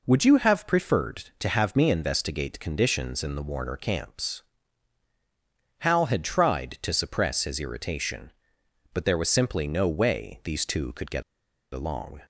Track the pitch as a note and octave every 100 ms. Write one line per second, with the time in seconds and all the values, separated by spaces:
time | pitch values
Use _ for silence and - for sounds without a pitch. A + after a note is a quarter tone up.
0 | - C3 B3+ C#4 A3+ G#3 - F3+ - G#2
1 | C#2 - - _ - A#2 G#2+ C3+ D#3 F2
2 | D2 C#2+ - D2+ C#2 - - D2+ B2 -
3 | B1+ B1+ D2+ C#2+ D2 C#2+ B1+ C2+ - F#2
4 | - - - - _ _ _ _ _ _
5 | _ _ _ _ _ _ _ _ E3 E3+
6 | D3 A2 D2 - E3 D#2 B1+ - - -
7 | E2 - F2 - - D2 C#2 A#1+ - D2+
8 | - - - _ _ _ _ _ _ F2+
9 | F2+ E2+ E2+ - B2+ E2+ D2 E2 F#2 D#2
10 | A#2+ C2+ - - - D2+ - - C2 -
11 | - C#2 - _ _ _ _ C2 D#2 C2
12 | B1 C#2+